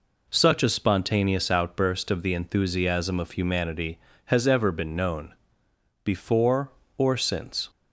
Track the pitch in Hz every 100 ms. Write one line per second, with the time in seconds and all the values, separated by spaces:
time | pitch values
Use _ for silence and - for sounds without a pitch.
0 | _ _ _ - 170 - 120 - 113 98
1 | 95 104 98 95 - 90 87 - 95 90
2 | - 95 92 87 87 101 95 90 90 87
3 | 87 90 85 - 90 90 82 80 82 82
4 | - _ - 123 127 131 104 85 80 80
5 | 92 78 76 - _ _ _ _ _ _
6 | - 95 - 113 117 131 139 _ _ -
7 | 131 127 - 85 - - - _ _